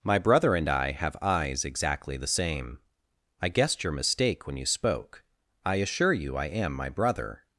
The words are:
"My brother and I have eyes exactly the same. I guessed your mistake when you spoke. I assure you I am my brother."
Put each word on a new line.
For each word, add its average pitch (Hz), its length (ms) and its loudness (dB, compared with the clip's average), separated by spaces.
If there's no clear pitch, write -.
"My 104 140 2
brother 113 380 6
and 80 120 2
I 69 240 2
have 76 300 -4
eyes 78 420 0
exactly 71 540 -4
the 67 100 -6
same. 69 520 -2
I 92 80 0
guessed 127 340 0
your 82 100 -2
mistake 98 540 0
when 69 100 -6
you 65 80 -6
spoke. - 580 -2
I 95 100 0
assure 170 380 0
you 69 220 -4
I 69 100 -2
am 87 260 -2
my 67 180 -4
brother." 67 540 -2